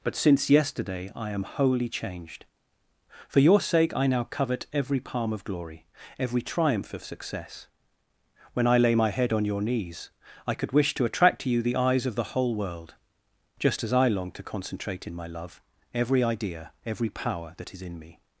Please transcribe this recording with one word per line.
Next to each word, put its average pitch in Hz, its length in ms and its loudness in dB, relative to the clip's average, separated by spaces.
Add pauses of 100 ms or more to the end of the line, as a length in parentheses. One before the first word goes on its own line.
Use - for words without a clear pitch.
"But 117 120 -2
since 143 340 6
yesterday 98 640 2
I 110 140 -6
am 101 140 -2
wholly 131 440 0
changed. 90 580 -8 (800)
For - 120 4
your 165 220 6
sake 165 340 2
I 135 120 2
now 127 160 2
covet 123 500 -4
every 139 260 0
palm 117 320 -2
of 107 120 -4
glory, 85 420 -8 (320)
every 123 240 0
triumph 127 520 0
of 95 100 -8
success. - 640 -10 (840)
When 120 140 2
I 123 120 6
lay 117 160 6
my 110 160 4
head 123 200 0
on 107 140 0
your 101 160 0
knees, 104 480 -4 (380)
I 120 80 -2
could - 160 -4
wish 143 240 4
to 127 100 2
attract - 360 2
to 135 80 -4
you 120 120 2
the 120 160 0
eyes 127 280 2
of 117 100 -2
the 107 200 -4
whole 123 200 0
world, 87 400 -6 (640)
just - 240 0
as 110 100 -2
I 127 140 4
long 92 240 0
to - 120 -12
concentrate 95 640 -8
in 87 80 -8
my 85 140 -8
love 85 340 -10 (320)
every 123 300 2
idea, 98 480 -4 (140)
every 113 240 -2
power 85 480 -6
that - 160 -12
is 87 80 -14
in 87 180 -8
me. 82 220 -18 (180)